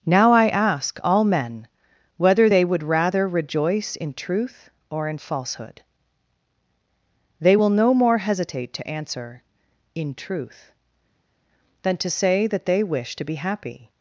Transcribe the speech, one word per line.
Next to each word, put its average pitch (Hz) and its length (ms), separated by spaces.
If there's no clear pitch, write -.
Now 208 280
I 226 140
ask 196 560
all 196 200
men 120 440
whether 190 320
they 190 160
would 175 220
rather 175 420
rejoice 170 720
in 147 160
truth - 560
or 156 200
in 156 100
falsehood. - 640
They 185 160
will 208 160
no 220 240
more 240 240
hesitate 180 560
to - 120
answer, 127 560
"In 151 180
truth," - 580
than 185 160
to 185 120
say 190 380
that 196 160
they 185 180
wish 147 340
to 143 100
be 156 100
happy. 139 540